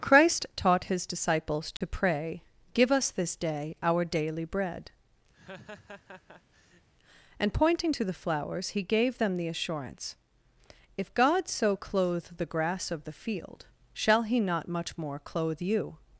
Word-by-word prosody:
Christ 300 Hz, +5 st, +8 dB
taught 180 Hz, -1 st, +4 dB
His 185 Hz, -2 st, -1 dB
disciples 160 Hz, -3 st, -1 dB
to 190 Hz, -, -5 dB
pray, 165 Hz, -2 st, -1 dB, 0.3 s
"Give 250 Hz, +3 st, +6 dB
us 270 Hz, -3 st, +4 dB
this 175 Hz, -2 st, -2 dB
day 155 Hz, -1 st, -4 dB
our 170 Hz, +1 st, +3 dB
daily 165 Hz, -1 st, -2 dB
bread." 185 Hz, +1 st, -4 dB, 2.5 s
And 205 Hz, 0 st, 0 dB
pointing 330 Hz, 0 st, +3 dB
to 250 Hz, -6 st, -1 dB
the 185 Hz, -, -3 dB
flowers 165 Hz, +2 st, -3 dB
He 205 Hz, -1 st, -2 dB
gave 230 Hz, +6 st, +2 dB
them 210 Hz, -5 st, +1 dB
the 175 Hz, -1 st, -3 dB
assurance, 165 Hz, -5 st, -5 dB, 0.8 s
"If 195 Hz, -2 st, -6 dB
God 320 Hz, +9 st, +4 dB
so 210 Hz, -4 st, +2 dB
clothe 180 Hz, -3 st, -1 dB
the 170 Hz, -, -2 dB
grass 165 Hz, +3 st, -2 dB
of 160 Hz, -3 st, -5 dB
the 155 Hz, -, -9 dB
field,... 210 Hz, +7 st, -8 dB, 0.3 s
shall 220 Hz, +1 st, +5 dB
He 235 Hz, +2 st, +1 dB
not 175 Hz, -7 st, 0 dB
much 170 Hz, 0 st, -5 dB
more 145 Hz, -3 st, -6 dB
clothe 160 Hz, +1 st, -4 dB
you?" 200 Hz, -3 st, -1 dB
180 Hz, 145 wpm, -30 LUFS, 165-215 Hz, 2.5 s, Christ